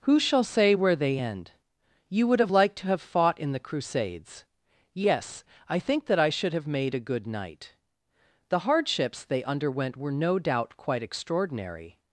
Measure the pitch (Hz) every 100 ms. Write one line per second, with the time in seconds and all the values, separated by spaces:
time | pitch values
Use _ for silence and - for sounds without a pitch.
0 | - 294 - 269 226 - 202 202 190 160
1 | 143 135 120 98 85 _ _ _ _ _
2 | _ 196 240 247 214 190 196 - 190 190
3 | - 175 170 - 147 135 - 151 - 135
4 | 101 87 - - _ _ _ _ _ 185
5 | 196 139 - - _ - - 175 - 294
6 | - 180 156 - 185 160 147 143 135 131
7 | 113 120 107 107 92 78 - _ _ _
8 | _ _ _ _ _ 180 190 320 302 -
9 | 127 - - 131 127 143 147 131 131 131
10 | 143 139 170 190 160 123 113 - - 123
11 | 113 - - 165 190 123 92 82 82 _
12 | _